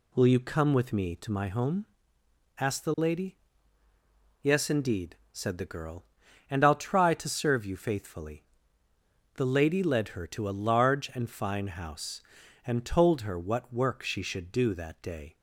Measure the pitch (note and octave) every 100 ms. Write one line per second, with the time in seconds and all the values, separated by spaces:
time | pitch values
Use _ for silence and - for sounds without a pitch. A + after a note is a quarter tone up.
0 | _ - B2+ B2+ B2+ D#3+ D3 C3 B2 G#2+
1 | F2+ E2+ - G2 G2 A2 B2+ F#3 G#3+ _
2 | _ _ _ _ _ - C3+ - - D#3
3 | E3 E3 F#3+ _ _ _ _ _ _ _
4 | _ _ _ _ C#3 C#3+ - D3 C3 G#2
5 | E2+ - _ - G#2+ F2+ F#2 E2+ D#2+ F2
6 | _ _ _ _ _ C#3 D3 D3 - F#3+
7 | F3 D#3+ D3 - D#3+ C3 G2+ F#2 - G2+
8 | - - D2+ D2 _ _ _ _ _ _
9 | _ _ _ - C3 C3 D3+ F#3+ F3+ B2
10 | G2 F#2+ E2+ - G2+ G2 G#2+ A#2 B2+ C#3
11 | - B2+ A#2+ - G#2 G2+ G2 E2+ E2 D2
12 | - - _ - - _ - A#2+ A#2+ E3+
13 | F3 D#3 G#2+ F2+ F2+ A#2+ - A#2+ B2+ -
14 | - - F#2 G2 F2+ B2 B2 F2 D#2+ -
15 | - E2 D2+ _